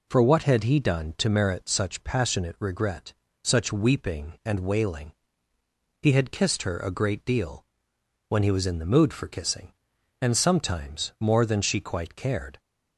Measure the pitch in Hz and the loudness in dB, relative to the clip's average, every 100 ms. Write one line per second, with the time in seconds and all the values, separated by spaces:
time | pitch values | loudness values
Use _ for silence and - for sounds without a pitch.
0 | _ 131 120 160 - 123 107 147 117 82 | _ 4 6 4 4 2 4 2 2 -2
1 | 80 - 113 104 101 90 - - 92 - | -6 -4 0 2 2 0 -4 -4 -4 -6
2 | - 131 120 - 95 - 101 90 107 87 | -4 -2 0 -2 -4 -6 -6 -2 -4 -4
3 | - _ _ _ - 123 - 104 113 135 | -14 _ _ _ 0 0 0 0 2 2
4 | 98 78 76 - 113 101 92 104 107 76 | -2 -8 -10 -10 -6 -4 0 0 0 -4
5 | 76 _ _ _ _ _ _ _ _ _ | -14 _ _ _ _ _ _ _ _ _
6 | 151 131 131 - 190 - 101 85 101 95 | 2 4 0 0 0 0 -4 -4 -6 -2
7 | 104 104 - 123 85 - _ _ _ _ | -2 -2 -2 -2 -2 -10 _ _ _ _
8 | _ _ _ 107 101 95 92 87 80 135 | _ _ _ 2 2 2 0 -2 2 4
9 | 156 - - - - - 92 _ _ _ | 4 0 -10 -6 -6 -6 -12 _ _ _
10 | _ _ 127 117 170 185 - 85 71 76 | _ _ 0 2 2 2 0 -6 -8 -10
11 | - _ 110 113 113 107 - 104 - 87 | -10 _ 2 4 4 2 0 -2 -4 -6
12 | 85 - 135 110 67 - _ _ _ | -6 -6 -4 -4 -8 -16 _ _ _